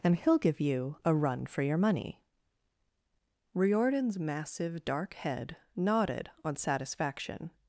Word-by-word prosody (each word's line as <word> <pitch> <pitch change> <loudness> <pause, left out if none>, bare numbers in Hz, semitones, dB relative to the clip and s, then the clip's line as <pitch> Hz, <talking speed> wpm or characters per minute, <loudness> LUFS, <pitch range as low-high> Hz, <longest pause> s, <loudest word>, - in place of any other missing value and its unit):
And 175 0 +6
he'll 325 - +5
give 165 - +2
you 140 -1 -1
a 165 - +5
run 150 -5 +1
for 145 - -3
your 145 +3 +1
money." 215 +3 +1 1.3
Riordan's 220 +4 +3
massive 155 +1 -4
dark 180 +8 -3
head 150 +3 -5 0.2
nodded 210 +3 +1
on 155 -2 -2
satisfaction. 140 +3 -3
165 Hz, 125 wpm, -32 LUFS, 145-195 Hz, 1.3 s, And